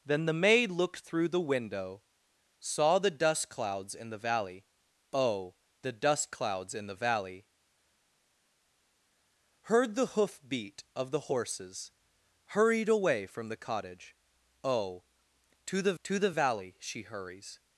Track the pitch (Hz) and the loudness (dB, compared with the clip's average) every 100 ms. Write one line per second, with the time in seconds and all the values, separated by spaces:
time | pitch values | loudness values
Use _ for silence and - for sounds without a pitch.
0 | 139 147 160 160 196 233 233 170 180 - | 0 0 2 2 6 6 4 0 0 -2
1 | - 165 170 175 156 131 110 98 92 98 | -4 0 0 0 2 0 0 -6 -8 -12
2 | _ _ _ _ _ _ - - 151 190 | _ _ _ _ _ _ -8 2 4 6
3 | 196 139 160 156 - - 107 98 98 82 | 2 2 2 2 -4 -4 -4 -4 -6 -12
4 | 113 107 117 117 95 92 _ _ _ _ | -10 -6 0 0 -2 -10 _ _ _ _
5 | _ 139 127 101 90 _ _ _ 131 110 | _ 2 2 2 -6 _ _ _ -8 0
6 | 147 147 - - 117 95 95 107 101 98 | 2 2 -2 -4 -2 -2 -6 -10 -10 -4
7 | 117 113 95 92 _ _ _ _ _ _ | 0 0 -2 -12 _ _ _ _ _ _
8 | _ _ _ _ _ _ _ _ _ _ | _ _ _ _ _ _ _ _ _ _
9 | _ _ _ _ _ _ - 233 254 208 | _ _ _ _ _ _ 2 4 4 0
10 | 240 214 202 - 127 127 101 - - - | 0 2 0 -2 -6 -6 -6 -14 -12 -6
11 | 131 147 - 131 104 - 92 95 - _ | -2 -4 0 -2 -2 -8 -10 -14 -16 _
12 | _ _ _ _ _ 202 226 226 220 220 | _ _ _ _ _ 2 4 4 2 4
13 | 185 117 95 - 110 110 - 110 92 90 | 4 2 0 -8 -8 -8 -4 -4 -6 -14
14 | - _ _ _ _ _ 135 120 98 90 | -20 _ _ _ _ _ 0 0 -2 -8
15 | _ _ _ _ _ _ - 190 190 175 | _ _ _ _ _ _ -4 0 0 -2
16 | - 196 196 160 139 110 95 - - 117 | -4 0 0 2 0 0 -6 -14 -12 -10
17 | 98 107 92 95 - - _ | -10 -10 -10 -14 -18 -20 _